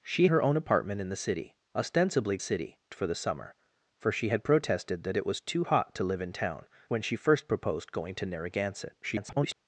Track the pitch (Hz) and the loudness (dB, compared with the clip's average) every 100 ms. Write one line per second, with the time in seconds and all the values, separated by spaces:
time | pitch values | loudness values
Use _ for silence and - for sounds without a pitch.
0 | - - 175 160 135 151 - 104 - 101 | -4 4 6 6 4 2 4 2 2 -4
1 | 95 95 - 87 - _ _ 113 - 165 | -4 -4 -2 -4 -4 _ _ -4 0 2
2 | 190 143 101 98 - 95 - _ _ - | 4 2 2 -2 0 -2 -2 _ _ -4
3 | 92 85 110 76 53 - _ _ _ _ | -2 -2 -2 -4 -10 -20 _ _ _ _
4 | 110 - 110 107 - 151 - 92 - 90 | -2 0 0 0 4 2 4 -2 -2 -4
5 | 87 98 98 95 - 170 175 139 - - | -2 -2 -2 -4 -4 -4 2 2 2 -2
6 | 92 95 90 - 98 76 - _ _ 117 | -2 -2 -4 -4 -4 -6 -14 _ _ -4
7 | - 117 - 151 - 107 110 78 - - | -2 0 4 4 4 0 0 -2 -4 -8
8 | 85 92 95 82 87 101 101 98 - _ | -6 -6 -6 -4 -4 -2 -2 -4 -12 _
9 | - 110 104 143 147 - | -6 -6 -4 -2 -2 -4